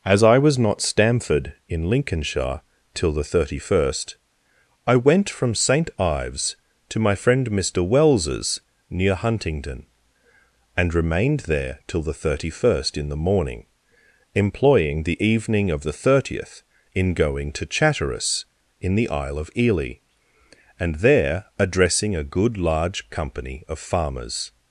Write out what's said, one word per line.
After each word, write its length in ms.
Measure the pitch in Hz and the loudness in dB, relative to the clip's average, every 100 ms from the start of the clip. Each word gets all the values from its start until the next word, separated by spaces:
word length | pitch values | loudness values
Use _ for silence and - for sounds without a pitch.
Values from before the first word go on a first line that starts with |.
As 200 | 98 101 | 4 6
I 140 | 110 127 | 8 8
was 200 | 151 131 | 4 4
not 240 | 110 - | 0 0
Stamford 720 | - - 107 120 - 76 65 - _ | -2 4 4 2 2 -2 -2 -14 _
in 200 | 85 85 | -4 0
Lincolnshire 720 | 120 123 82 73 - 65 65 _ _ _ | 0 0 -4 -4 -4 -4 -6 _ _ _
till 160 | - 85 | -2 -2
the 120 | 76 | -2
thirty 460 | 73 87 78 71 - | 0 0 0 -6 0
first, 460 | 95 69 - - - _ _ _ _ _ _ - | 0 0 -4 -10 -16 _ _ _ _ _ _ 2
I 80 | |
went 340 | 127 131 180 202 | 4 6 4 2
from 240 | - 123 | -2 -2
Saint 380 | 107 - 139 165 - | 0 2 2 0 -2
Ives 560 | 90 71 64 65 - - _ _ _ | 0 0 -4 -6 -8 -8 _ _ _
to 80 | 113 | 0
my 160 | 107 | 0
friend 380 | 98 - 127 123 | 2 2 2 0
Mister 320 | 101 90 - | -2 -2 -2
Wells's, 760 | 90 131 156 120 73 58 53 - _ _ _ | 2 4 4 4 0 -4 -6 -8 _ _ _
near 240 | 87 95 | -2 0
Huntingdon, 720 | 92 117 113 92 76 71 62 - _ _ _ _ _ _ _ _ | 0 -2 -2 -4 -6 -8 -12 -16 _ _ _ _ _ _ _ _
and 180 | - 87 | -2 0
remained 480 | 82 82 82 123 147 | 0 0 0 0 -2
there 400 | - 73 65 62 - | -2 -4 -4 -12 -6
till 140 | 87 | -6
the 140 | 76 | -4
thirty 440 | - 80 71 82 - | -4 -4 -4 -6 0
first 380 | 123 78 65 76 | 0 2 -2 -6
in 120 | 73 | -6
the 140 | 73 | -4
morning, 440 | 85 98 69 57 - _ _ _ _ _ _ | 0 0 0 -8 -16 _ _ _ _ _ _
employing 680 | - 101 - 139 123 76 78 | -2 -2 2 4 4 2 -2
the 160 | 80 80 | -2 0
evening 540 | 107 113 113 107 98 | 0 0 0 0 0
of 120 | 76 | -2
the 120 | 76 | -4
thirtieth 680 | - 127 135 - 62 - - _ _ _ | -2 2 2 0 -10 -10 -18 _ _ _
in 200 | 95 92 | -2 0
going 360 | 82 78 69 71 | 2 0 -2 -6
to 120 | - | -8
Chatteris, 800 | - - 156 147 71 60 - - - _ _ _ | -8 0 0 0 -4 -4 -6 -6 -10 _ _ _
in 180 | 90 101 | -2 0
the 120 | 117 | 0
Isle 300 | 73 67 73 | -4 -6 -8
of 100 | 78 - | -6 -2
Ely, 440 | 120 90 65 60 _ _ _ _ _ _ _ _ | 0 0 -4 -10 _ _ _ _ _ _ _ _
and 180 | 87 78 | -4 2
there 500 | 113 143 71 87 - - | 4 4 2 -4 -8 -4
addressing 560 | 98 87 90 - 107 | -2 2 2 2 -2
a 160 | 87 71 | -4 -2
good 280 | 90 117 104 | 0 0 0
large 500 | 82 78 85 101 - | -2 0 -2 -6 -10
company 560 | - 73 - 64 65 - | -8 -6 -8 -12 -14 -12
of 120 | 76 | -12
farmers. 760 | - 90 76 65 58 - - _ _ | -4 -2 -2 -6 -10 -10 -10 _ _